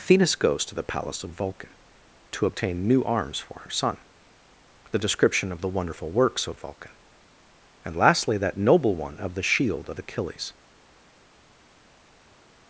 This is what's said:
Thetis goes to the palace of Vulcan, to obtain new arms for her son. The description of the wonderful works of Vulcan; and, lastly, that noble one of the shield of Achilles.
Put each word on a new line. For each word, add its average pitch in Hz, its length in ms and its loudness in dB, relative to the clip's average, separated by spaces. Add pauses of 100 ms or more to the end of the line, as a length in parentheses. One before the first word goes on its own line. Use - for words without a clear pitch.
Thetis 185 340 6
goes 71 300 0
to - 80 -14
the - 160 -6
palace - 340 -6
of 85 140 -12
Vulcan, 95 320 -6 (640)
to - 160 0
obtain 90 420 -2
new 127 160 4
arms 101 340 -2
for - 280 -12
her - 40 -18
son. - 280 -2 (920)
The 104 120 0
description 104 480 2
of 85 80 -8
the 95 80 -4
wonderful 87 420 -4
works 117 380 2
of 80 100 -8
Vulcan; - 360 -14 (880)
and, 82 140 -6
lastly, 117 400 4
that 95 180 0
noble 113 400 4
one 76 240 -8
of 92 140 -6
the 92 100 -4
shield 85 460 0
of 80 100 -8
Achilles. - 540 -8 (2250)